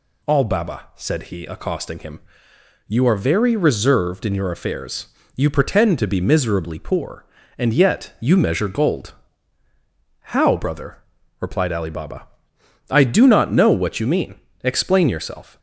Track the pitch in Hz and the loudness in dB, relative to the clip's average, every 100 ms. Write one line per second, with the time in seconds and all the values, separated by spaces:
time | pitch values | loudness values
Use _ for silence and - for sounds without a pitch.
0 | _ _ - 151 117 92 85 73 - - | _ _ -2 0 0 -2 -4 -10 -16 -14
1 | - 85 - 87 85 92 - 82 - 82 | -8 -8 -8 -8 -8 -6 -6 -6 -8 -10
2 | 80 73 - _ _ _ _ _ _ 110 | -12 -16 -20 _ _ _ _ _ _ 0
3 | 127 104 110 190 247 226 170 107 117 123 | 2 2 0 2 2 2 2 2 2 2
4 | 90 92 107 98 95 87 107 76 65 - | 0 -4 -4 -2 -2 -4 -6 -6 -8 -12
5 | - _ _ - 143 143 - 202 226 156 | -14 _ _ -2 0 2 2 2 4 2
6 | 98 95 92 156 123 101 85 82 - 180 | 0 0 2 2 2 0 -2 -10 -4 -4
7 | - - _ _ _ - 120 120 185 98 | -4 -14 _ _ _ -4 0 4 2 2
8 | - _ 120 190 95 82 104 95 147 76 | -8 _ 0 2 2 0 -4 0 0 -2
9 | - - _ _ _ _ _ _ _ _ | -10 -20 _ _ _ _ _ _ _ _
10 | _ _ - 247 302 90 87 80 69 - | _ _ -6 0 2 0 -2 -6 -12 -16
11 | _ _ _ _ 92 - 92 85 82 82 | _ _ _ _ -6 -2 -2 -2 -6 -8
12 | 78 - - _ _ _ _ _ _ 143 | -10 -14 -18 _ _ _ _ _ _ 2
13 | 123 151 262 185 101 110 220 107 87 - | 4 6 6 6 4 2 4 2 0 -2
14 | 110 180 - - _ _ 127 - - 190 | -2 -2 -4 -10 _ _ -6 -4 0 2
15 | 156 82 - - - _ | 2 0 -8 -14 -18 _